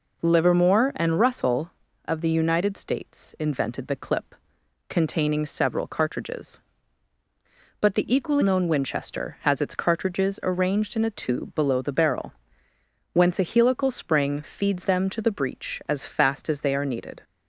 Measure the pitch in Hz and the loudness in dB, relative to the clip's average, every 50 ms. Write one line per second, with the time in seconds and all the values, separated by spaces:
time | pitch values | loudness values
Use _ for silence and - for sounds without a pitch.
0 | _ _ _ _ - 170 165 165 160 180 175 180 175 180 190 214 247 269 - - | _ _ _ _ 2 4 4 6 6 6 4 6 6 6 4 4 2 2 0 0
1 | 165 165 160 170 226 262 247 - - 131 120 131 165 - _ _ _ _ _ _ | 0 0 2 2 2 0 0 0 0 0 0 0 -2 -6 _ _ _ _ _ _
2 | _ - 160 160 165 165 165 160 160 165 165 170 185 202 202 - - - 120 - | _ -6 -4 -2 0 0 0 2 2 2 0 0 0 -2 -4 -6 -6 -6 -6 -6
3 | - _ - - - - - _ 156 151 139 - 110 98 120 - 127 - 139 _ | -6 _ -18 -20 -20 -20 -8 _ -4 -2 0 -2 -2 -4 -4 -8 -6 -6 -6 _
4 | - - 143 - - _ - _ _ _ _ _ _ _ _ _ _ _ - 185 | -2 -4 -4 -4 -4 _ -20 _ _ _ _ _ _ _ _ _ _ _ 0 0
5 | 160 151 - 165 151 151 151 151 151 - - - 147 131 127 - 82 - - - | 0 0 0 -2 0 0 0 -2 -4 -4 -2 0 -2 0 0 -2 -6 -4 -2 -2
6 | 156 156 - 127 - - - - - - - - _ _ _ _ _ _ _ _ | -2 -2 -2 -8 -6 -6 -8 -10 -10 -16 -20 -20 _ _ _ _ _ _ _ _
7 | _ _ _ _ _ _ _ _ _ _ _ _ _ _ _ _ - 208 - - | _ _ _ _ _ _ _ _ _ _ _ _ _ _ _ _ 0 2 2 0
8 | - - 240 277 - - 294 285 240 196 190 185 180 165 160 143 135 - - - | 0 2 0 0 2 0 0 2 2 2 2 2 2 2 0 0 0 -2 -4 -6
9 | - - - - - - 151 _ - 151 143 - 147 - - - - - 170 - | -8 -6 -8 -6 -6 -8 -10 _ 0 0 0 0 -2 -4 -4 -2 0 0 0 2
10 | - 190 180 - 190 196 196 - - 185 180 175 185 180 196 208 214 - - 220 | 0 -4 -2 0 -2 -2 -2 -2 -2 -2 0 0 0 0 2 0 -2 -2 -2 -2
11 | 220 226 - - - - 123 131 - - - - 151 139 131 127 127 147 131 160 | -2 -2 -4 -6 -4 -2 -2 -2 -4 -4 -2 0 2 2 2 0 0 0 0 2
12 | 165 151 123 - - 135 - _ _ _ _ _ _ _ _ _ _ _ _ _ | 2 2 0 -2 -6 -10 -14 _ _ _ _ _ _ _ _ _ _ _ _ _
13 | _ _ _ 175 180 175 170 - 180 - - 233 233 247 262 - 277 269 - - | _ _ _ 4 4 4 2 0 -4 2 2 4 4 4 2 2 -2 -2 -2 -4
14 | - - 156 147 143 143 143 147 151 - - - 202 202 196 180 - - 185 185 | -2 0 2 2 2 0 -2 -4 -8 -12 -6 -2 -2 -2 -2 0 0 0 0 2
15 | 190 190 - - 208 226 202 - 139 127 - _ - - - - - - 151 139 | 0 -2 -4 0 -2 -2 0 0 -4 -4 -4 _ -10 -10 -10 -10 -4 -4 -4 -4
16 | - - - - 143 135 139 - - - 151 143 - 143 139 139 143 143 127 - | -4 -6 0 2 2 2 2 -2 -4 -4 -4 -2 0 -2 0 0 0 -2 -4 -4
17 | - - - - - _ _ _ _ | -6 -10 -14 -14 -20 _ _ _ _